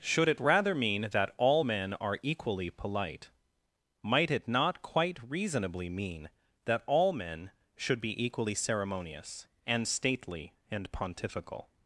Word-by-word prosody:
Should 160 0 +4
it 155 - +3
rather 200 0 +6
mean 110 - +1
that 100 -2 +1
all 140 +6 +6
men 100 -7 -1
are 100 -1 -3
equally 95 - -2
polite? 100 -5 -5 0.7
Might 150 +9 +4
it 145 - -1
not 125 +10 +2
quite 165 -1 +1
reasonably 100 - -3
mean 90 -4 -7 0.4
that 115 0 +1
all 180 +7 +5
men 85 - -8 0.2
should 135 -3 0
be 115 0 -3
equally 115 -3 -1
ceremonious 95 -7 -3 0.2
and 115 0 +1
stately 115 - -1 0.2
and 100 -3 -6
pontifical? 90 -1 -7
110 Hz, 135 wpm, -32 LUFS, 95-135 Hz, 0.7 s, rather